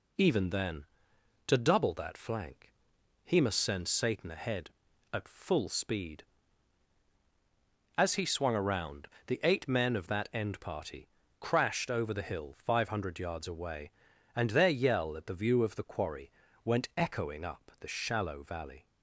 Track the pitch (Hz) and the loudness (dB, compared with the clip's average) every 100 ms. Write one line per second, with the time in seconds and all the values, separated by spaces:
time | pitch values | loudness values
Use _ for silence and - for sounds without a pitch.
0 | _ - 185 110 92 95 95 78 - _ | _ 4 6 6 2 0 -2 -4 -12 _
1 | _ _ _ _ - 131 120 190 123 80 | _ _ _ _ 2 4 6 4 2 -2
2 | 80 - - 113 90 - - _ _ _ | -8 -10 -6 -6 -6 -12 -20 _ _ _
3 | _ _ - 175 123 - - 95 87 - | _ _ 2 4 4 2 0 -2 -2 0
4 | 117 110 90 82 - 101 - _ _ _ | 0 -2 -8 -8 -6 -6 -8 _ _ _
5 | _ 104 - - - 180 90 - - 107 | _ -8 -8 -20 0 2 2 -4 -2 -4
6 | 87 76 - _ _ _ _ _ _ _ | -4 -10 -18 _ _ _ _ _ _ _
7 | _ _ _ _ _ _ _ _ _ - | _ _ _ _ _ _ _ _ _ 2
8 | 185 - 175 - 135 110 98 95 80 71 | 4 4 0 2 2 4 2 0 -2 -10
9 | - - - 127 165 196 - 127 123 113 | -16 -20 -4 0 2 2 2 2 2 0
10 | 92 104 - 113 104 92 - 78 - 69 | 0 -4 -2 -4 -4 -4 -8 -8 -10 -14
11 | - _ _ _ - 165 123 - - 120 | -18 _ _ _ 2 2 4 0 -2 -2
12 | 110 101 92 90 71 - - 117 110 107 | 0 -4 -4 -6 -6 -8 0 2 2 -2
13 | 95 85 87 85 92 82 87 78 73 _ | -4 -6 -6 -6 -8 -8 -6 -8 -12 _
14 | _ _ _ - 120 117 180 135 127 104 | _ _ _ -2 2 4 4 4 2 2
15 | 80 78 - 90 107 123 110 - - - | 0 -6 -8 -2 2 4 2 -2 -6 -2
16 | 92 71 69 _ _ _ 113 120 - - | -2 -4 -14 _ _ _ 0 0 0 -2
17 | 170 - 76 73 85 73 - _ - - | -2 -2 -4 -4 -8 -10 -18 _ -10 -8
18 | - 113 90 71 73 85 71 69 _ _ | -4 -2 -2 -6 -10 -8 -8 -14 _ _